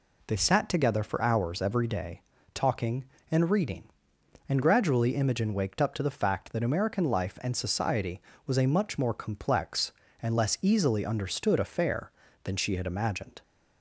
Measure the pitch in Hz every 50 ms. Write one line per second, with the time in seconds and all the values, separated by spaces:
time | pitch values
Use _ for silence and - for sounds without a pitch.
0 | _ _ _ _ _ - 110 101 - - 180 214 - - - 170 143 117 101 107
1 | 104 - - - 110 120 117 110 90 85 90 - 92 101 113 120 120 113 110 90
2 | 85 85 82 - _ _ _ _ _ _ _ - - 131 123 - 123 113 117 131
3 | 127 - _ _ _ _ 160 160 170 165 202 214 160 120 90 - - - _ _
4 | _ _ _ _ _ _ _ - _ - 139 135 127 156 196 247 214 170 131 120
5 | 117 123 - - 139 135 120 113 113 107 101 98 98 98 - - 143 135 - -
6 | 139 143 - - - 98 95 87 _ - - 113 120 117 143 180 214 220 - 196
7 | 175 139 110 92 92 107 - - - 127 123 - - - - - - - 147 110
8 | 90 90 90 - _ - - - _ - 131 131 131 131 143 185 214 - - -
9 | 135 117 107 - - - 104 - - - 131 92 82 - - - - - _ _
10 | _ _ _ _ - 117 113 113 110 101 - - - 190 220 220 175 135 110 104
11 | 95 92 113 110 101 95 - - - 214 190 - - - - - 175 139 - 113
12 | - - _ _ - - _ _ _ - 98 98 - - 98 90 87 90 87 101
13 | 113 110 98 - - - - - _ _ _ _ _ _ _ _